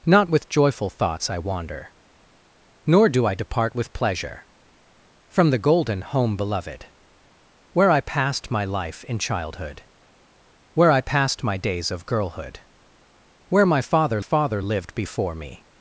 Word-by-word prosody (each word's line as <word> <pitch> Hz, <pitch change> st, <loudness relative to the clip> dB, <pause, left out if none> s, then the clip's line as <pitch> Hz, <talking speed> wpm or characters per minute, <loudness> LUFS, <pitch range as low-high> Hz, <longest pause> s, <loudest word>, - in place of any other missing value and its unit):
Not 195 Hz, +1 st, +6 dB
with 155 Hz, -, +1 dB
joyful 140 Hz, -9 st, +2 dB
thoughts -, -, -2 dB
I -, -, -4 dB
wander 85 Hz, -2 st, -7 dB, 1.0 s
Nor 195 Hz, +8 st, +7 dB
do 125 Hz, -, +2 dB
I 100 Hz, -, -1 dB
depart 115 Hz, +3 st, -3 dB
with 120 Hz, -2 st, -5 dB
pleasure -, -, -4 dB, 0.8 s
From 170 Hz, -5 st, +4 dB
the 130 Hz, -, +1 dB
golden 145 Hz, -, +2 dB
home 120 Hz, 0 st, -1 dB
beloved, 100 Hz, -1 st, -6 dB, 0.9 s
Where 190 Hz, +1 st, +6 dB
I 145 Hz, -4 st, +4 dB
passed 140 Hz, -2 st, -2 dB
my 105 Hz, -4 st, -1 dB
life 95 Hz, -4 st, -6 dB
in 115 Hz, -3 st, -6 dB
childhood, -, -, -6 dB, 0.9 s
Where 170 Hz, +1 st, +6 dB
I 135 Hz, -4 st, +5 dB
passed 135 Hz, -1 st, 0 dB
my 100 Hz, -, -1 dB
days 90 Hz, -2 st, -3 dB
of 90 Hz, -1 st, -9 dB
girlhood, 100 Hz, -9 st, -5 dB, 0.9 s
Where 200 Hz, +2 st, +6 dB
my 155 Hz, -7 st, +3 dB
father 150 Hz, -6 st, +1 dB
father 140 Hz, -2 st, 0 dB
lived 95 Hz, -3 st, -4 dB
before 85 Hz, -3 st, -4 dB
me. 75 Hz, -6 st, -15 dB
120 Hz, 145 wpm, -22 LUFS, 95-150 Hz, 1.0 s, Nor